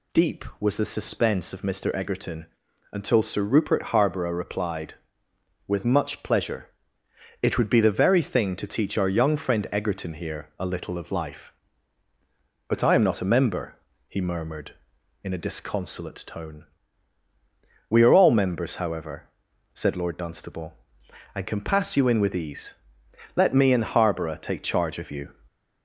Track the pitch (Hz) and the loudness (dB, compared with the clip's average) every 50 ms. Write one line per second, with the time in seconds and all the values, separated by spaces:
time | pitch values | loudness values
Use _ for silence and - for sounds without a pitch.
0 | _ _ _ 165 180 143 95 - - - - _ 104 104 - - 107 - - 107 | _ _ _ 2 2 2 -2 -8 -12 -16 -10 _ 0 0 0 2 0 0 0 2
1 | - - - - 117 113 104 92 82 - - 92 - 98 95 - - - - 95 | 2 2 2 2 2 2 2 0 0 -2 -2 -2 -4 -2 -2 0 -2 -2 -4 -2
2 | 92 - 95 - - 95 82 80 80 _ _ _ _ _ _ _ _ _ - 101 | -4 -4 -6 -6 -6 -8 -8 -10 -12 _ _ _ _ _ _ _ _ _ -10 -8
3 | 101 - 120 110 107 - - 107 101 104 123 151 156 - 165 - - - - 110 | -2 2 2 4 4 2 0 0 0 4 2 2 4 2 -2 -2 -2 0 2 2
4 | 104 95 82 92 87 87 87 87 85 - - 101 90 85 82 80 80 - - _ | 2 2 0 -2 -4 -2 -2 -4 -6 -6 -4 -4 -4 -2 -4 -6 -8 -10 -14 _
5 | _ _ _ _ _ _ _ _ _ _ _ _ _ - 101 98 98 117 127 143 | _ _ _ _ _ _ _ _ _ _ _ _ _ -2 -2 0 2 2 2 2
6 | 139 - - - - - 120 104 - - 76 65 - _ _ _ _ _ _ _ | 2 0 -8 -10 -2 0 0 0 0 -2 -8 -10 -12 _ _ _ _ _ _ _
7 | _ _ _ _ - - - _ - 117 - - 117 104 123 117 107 110 98 101 | _ _ _ _ -20 -20 -8 _ -2 0 2 0 0 4 4 4 4 4 4 4
8 | 139 170 196 180 151 - - 127 104 95 92 - - - - - 107 98 - 107 | 2 4 4 2 0 0 0 0 0 0 -2 -4 -6 -4 -4 -4 -4 -2 0 0
9 | 98 95 95 107 127 151 156 147 - - 120 107 98 - - 104 104 110 95 - | 0 2 2 2 2 2 0 -2 0 0 0 0 -2 -2 -6 -4 -2 -2 -4 -4
10 | - 85 80 78 85 80 78 76 76 _ _ _ 92 92 90 87 - - 90 87 | -6 -8 -8 -8 -8 -6 -6 -8 -10 _ _ _ -4 -4 -4 -4 -4 -6 -6 -6
11 | 82 - 98 90 80 73 69 - - - _ _ _ _ _ _ _ _ _ _ | -6 -4 -4 -4 -4 -4 -10 -14 -20 -20 _ _ _ _ _ _ _ _ _ _
12 | _ _ _ _ _ _ _ _ _ _ _ _ _ _ 104 - - 143 180 139 | _ _ _ _ _ _ _ _ _ _ _ _ _ _ -2 0 2 4 4 4
13 | 107 95 87 - 92 95 113 127 139 113 87 80 - - - _ _ _ _ _ | 4 2 0 0 0 2 2 2 2 0 -2 -4 -8 -10 -16 _ _ _ _ _
14 | _ _ - 101 92 87 87 85 80 80 78 78 76 - - _ _ _ _ _ | _ _ -6 -4 -2 -2 -4 -4 -6 -6 -8 -10 -12 -14 -18 _ _ _ _ _
15 | _ _ _ _ - 98 92 85 - 87 - - - - - 101 90 - - - | _ _ _ _ -8 -6 -6 -4 -4 -4 -4 -4 -4 -4 -4 -4 -2 -2 -2 -4
16 | 85 80 - - - - - 90 80 78 76 76 76 _ _ _ _ _ _ _ | -4 -8 -10 -12 -12 -12 -12 -12 -12 -12 -14 -16 -20 _ _ _ _ _ _ _
17 | _ _ _ _ _ _ _ _ _ _ _ _ _ _ _ _ _ _ 107 117 | _ _ _ _ _ _ _ _ _ _ _ _ _ _ _ _ _ _ 4 6
18 | 117 120 151 185 190 160 123 107 98 92 87 80 85 82 - - 87 85 82 82 | 8 8 8 8 6 6 6 4 2 0 -2 -4 -2 -4 -2 -2 -2 -4 -4 -6
19 | 78 78 71 69 - _ _ _ _ _ _ _ _ _ _ - - 101 87 90 | -8 -10 -12 -12 -16 _ _ _ _ _ _ _ _ _ _ 0 0 0 0 0
20 | 87 87 82 - 87 85 85 - - 85 - 82 80 80 - _ _ _ _ _ | -4 -4 -4 -4 -8 -6 -6 -8 -10 -10 -10 -10 -10 -10 -14 _ _ _ _ _
21 | _ _ - - - - _ 101 95 - 110 104 101 - 196 202 190 - - 143 | _ _ -20 -20 -20 -10 _ -8 -4 -4 -4 -4 0 0 0 2 2 2 2 2
22 | 131 123 117 110 101 101 101 90 80 76 71 - - - - _ _ - _ _ | 2 2 2 2 2 0 0 -4 -6 -4 -4 -2 -4 -4 -4 _ _ -20 _ _
23 | _ _ - - - - _ - 190 - - 135 135 135 127 120 107 - - 120 | _ _ -20 -20 -20 -6 _ 0 2 4 4 4 4 4 4 2 0 2 4 4
24 | 113 107 92 92 87 80 78 - - - 95 78 - - - 95 85 80 76 - | 4 4 2 0 -4 -4 -4 -6 -6 -6 -6 -4 -4 -2 0 0 0 -2 -4 -8
25 | 80 - 73 71 71 - - _ _ _ _ _ _ _ _ _ | -8 -8 -8 -8 -8 -10 -14 _ _ _ _ _ _ _ _ _